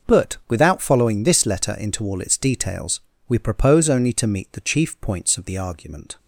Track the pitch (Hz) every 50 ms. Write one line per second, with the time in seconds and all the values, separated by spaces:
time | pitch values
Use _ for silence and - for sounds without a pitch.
0 | _ - 240 185 - - - - - - 117 110 143 175 190 - - - 143 123
1 | 120 113 107 101 110 160 165 - - 113 95 92 - - 104 - 104 107 - -
2 | 107 98 98 90 - - - - - 135 123 - - 95 92 90 65 82 - -
3 | _ _ _ _ _ - 123 110 - 113 104 - - 135 147 165 160 156 135 127
4 | 123 123 113 - - 107 101 95 - _ - - _ - - 143 160 - - _
5 | - 113 98 85 - - - - 90 - 92 95 95 90 82 - - - 80 78
6 | 80 - - _ _